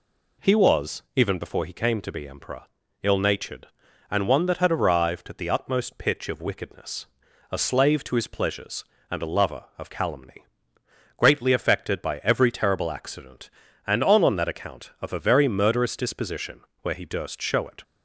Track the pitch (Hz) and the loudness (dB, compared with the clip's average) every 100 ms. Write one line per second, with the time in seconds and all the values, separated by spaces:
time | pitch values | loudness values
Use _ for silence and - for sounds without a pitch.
0 | _ _ _ _ - 214 160 78 73 - | _ _ _ _ 2 6 6 4 0 -12
1 | _ - 104 92 - 92 85 - 117 110 | _ 0 2 0 -2 -4 -4 -2 -2 -2
2 | 95 80 71 69 - 67 - _ _ _ | -4 -8 -10 -14 -12 -14 -14 _ _ _
3 | 101 98 98 104 - 69 - _ _ _ | 0 2 2 0 -4 -12 -16 _ _ _
4 | _ 101 98 139 180 180 180 160 101 87 | _ -2 2 2 2 0 0 2 4 4
5 | 85 87 - - 85 117 - 127 - - | 2 -2 -10 -8 -2 -2 -2 -4 -4 -6
6 | - 92 - 76 90 - - - - - | -4 -4 -6 -6 -6 -6 -12 -12 -12 -12
7 | - _ _ _ _ 110 - 127 139 151 | -12 _ _ _ _ -4 0 4 4 2
8 | - 120 - - 90 76 67 - - _ | 0 -2 -2 -2 -4 -4 -12 -14 -14 _
9 | _ 87 80 90 92 67 - - 78 - | _ -6 -2 2 0 0 -14 -16 -14 -4
10 | 90 71 64 - _ _ _ _ _ _ | -4 -4 -16 -20 _ _ _ _ _ _
11 | _ _ 127 147 127 127 - 104 - 98 | _ _ 4 4 2 2 4 2 0 -4
12 | 80 73 101 117 127 - 101 92 85 71 | -2 -2 0 4 2 2 0 2 -2 -4
13 | - - 67 64 - _ _ _ - 107 | -10 -16 -16 -20 -20 _ _ _ -4 0
14 | 143 214 156 95 82 - - 65 - _ | 4 4 4 2 -2 -4 -12 -14 -20 _
15 | 95 90 92 131 143 98 104 113 123 - | -6 -2 2 4 2 2 2 2 -2 -4
16 | 123 - 101 82 - - _ _ 90 80 | -8 -6 -6 -6 -8 -14 _ _ -6 -6
17 | 85 90 73 - - 127 76 - - _ | -6 -6 -6 -8 -2 -2 -4 -14 -20 _